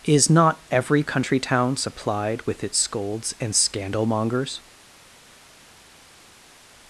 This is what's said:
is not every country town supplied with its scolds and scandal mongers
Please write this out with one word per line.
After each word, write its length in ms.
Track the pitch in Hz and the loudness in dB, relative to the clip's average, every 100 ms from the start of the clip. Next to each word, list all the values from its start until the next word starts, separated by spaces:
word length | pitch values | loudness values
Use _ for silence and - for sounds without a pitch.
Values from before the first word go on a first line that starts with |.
is 280 | - 151 - | 4 4 6
not 320 | 160 160 - - | 6 6 2 -2
every 320 | 127 - 147 | -2 2 0
country 380 | 143 135 123 131 | 0 -4 0 -2
town 360 | - 127 123 131 | 0 0 0 -2
supplied 640 | - - - 104 104 117 | -6 -6 -4 -2 -2 -4
with 200 | - - | -6 -6
its 140 | 104 - | -4 -4
scolds 580 | - 110 101 110 - - | -4 -4 -6 -6 -8 -6
and 140 | 113 | -4
scandal 520 | 104 - 110 98 107 113 | 0 -2 -4 -4 -2 0
mongers 560 | 110 113 123 139 - - - - - - - - - - - - - - - - - - - - - - - | 0 0 -2 -4 -10 -16 -20 -20 -20 -20 -20 -20 -20 -20 -20 -20 -20 -20 -20 -20 -20 -20 -20 -20 -20 -20 -20